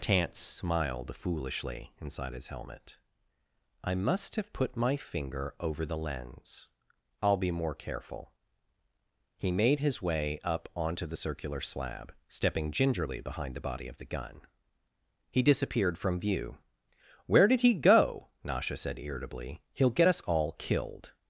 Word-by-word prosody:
Tance 95 -8 +4
smiled 80 -8 0
foolishly 75 -7 -5
inside 65 -1 -1
his 60 0 -3
helmet. - - -11 0.9
"I 90 - -1
must 140 - +1
have 210 -2 -3
put 130 -1 -2
my 125 +4 +1
finger 70 - -6
over 80 -1 -3
the 80 -1 -4
lens. 70 -5 -4 0.5
I'll 100 -1 +4
be 90 -1 -1
more 80 -3 -3
careful." - - -9 1.0
He 95 - -1
made 120 +10 +4
his 145 -2 0
way 75 -4 -1
up 85 -2 -3
onto 85 +1 -2
the 80 +1 -4
circular - - -3
slab, 65 -2 -2
stepping 75 -1 0
gingerly 80 - +1
behind 65 -4 -7
the - - -5
body - - -7
of - - -14
the - - -13
gun. - - -8 0.9
He 130 - +3
disappeared 125 - +4
from 90 -2 -1
view. 100 +1 -3 0.7
"Where 200 - +8
did 255 0 +4
he 245 -1 +8
go?" 160 - +6 0.2
Nasha - - -3
said - - -2
irritably. 65 0 -8
"He'll 130 -2 +4
get 170 +9 +6
us 180 -1 +6
all 80 -2 0
killed." - - -4
85 Hz, 145 wpm, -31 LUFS, 75-125 Hz, 1.0 s, Where